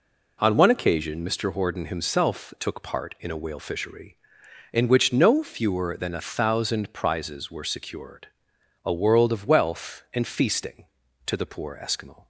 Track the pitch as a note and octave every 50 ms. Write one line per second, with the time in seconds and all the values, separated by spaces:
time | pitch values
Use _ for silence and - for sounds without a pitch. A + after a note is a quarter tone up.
0 | _ _ _ _ _ _ _ _ - E3 G#2+ B2+ F3 G#3+ B3 - - G#2+ E2+ D#2
1 | D#2 D#2 D#2 E2 E2+ F2 - - - G2 E2+ G2 F#2+ F2+ E2+ F#2 D#2+ D2 F2+ F2
2 | E2+ - - F3+ E3+ B2+ G2 - - - - _ - G#2 - - - - - C2
3 | C2+ - - _ - F2 E2 D#2+ D#2 D#2+ D2+ C#2+ - - E2+ - - - - E2+
4 | E2+ - _ _ _ _ _ _ - - - - - _ - A#2 A#2+ A2+ B2+ B2+
5 | - - A#2+ B2 D#3 G#3 C4+ D#4 G#3+ - - - A#2 G#2 F#2 F#2 F2+ E2+ E2+ E2+
6 | F2+ F2 F2 D#2+ - - - - A2+ A2 A2+ A#2 A2+ - A#2 G#2+ G#2 - _ -
7 | - E2+ E2 E2 D#2 D2+ D2 C#2 - - D#2+ D2+ D2 - - - - - - D#2
8 | C#2 B1 - - - - _ _ _ _ _ _ _ _ _ _ _ F#2 F2 E2+
9 | G2 G#2+ A2+ A#2 A#2+ A2+ A#2 G2 G2 A#2 D#3 C#3+ F2+ E2 F2 - - - - -
10 | _ _ - B2 A#2 - - - C#3+ G#2+ - - - B1+ - - - _ _ _
11 | _ _ _ _ _ - - F2+ F#2 - - - D#2 D2 C#2+ - - - - -
12 | - C#2 C#2 - -